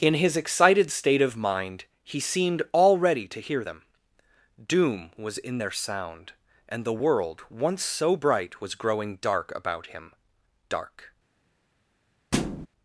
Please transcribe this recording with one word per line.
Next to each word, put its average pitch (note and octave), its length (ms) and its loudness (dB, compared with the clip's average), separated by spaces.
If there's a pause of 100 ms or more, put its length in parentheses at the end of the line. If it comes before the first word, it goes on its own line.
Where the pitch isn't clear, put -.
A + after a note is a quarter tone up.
In D#3 140 4
his D#3 200 2
excited F3+ 560 4
state C#3 300 2
of B2+ 160 2
mind F#2+ 480 -2 (180)
he - 160 -8
seemed F3 440 -2 (100)
already F3 540 4
to - 120 -12
hear C3 240 -4
them. E2 220 -10 (840)
Doom A2+ 540 0
was G#2+ 200 -6
in B2 200 -8
their G#2 160 -4
sound, E2+ 640 -8 (340)
and A#2 160 -8
the A2+ 160 -2
world, A2 500 0
once D#3+ 360 -4
so E3+ 320 0
bright, B2 440 0
was G2 140 -10
growing G#2+ 440 -4
dark F#2+ 360 -2
about E2+ 320 -6
him D#2+ 260 -16 (560)
dark! - 460 -8 (1700)